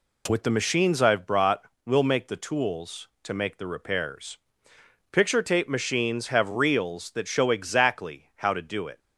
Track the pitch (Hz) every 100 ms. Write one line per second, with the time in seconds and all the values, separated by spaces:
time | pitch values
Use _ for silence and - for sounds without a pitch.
0 | _ _ - 113 120 110 - 165 185 147
1 | 120 104 92 101 95 104 _ _ - 135
2 | 135 131 - 101 - 151 117 82 85 -
3 | - _ - 98 101 _ 92 82 - 95
4 | 78 69 - - _ _ _ - _ _
5 | _ 180 196 240 - 175 156 131 - 127
6 | 117 117 117 127 101 107 147 135 90 87
7 | - 117 98 - 127 110 90 117 123 -
8 | 87 71 _ _ 104 92 82 104 80 62
9 | _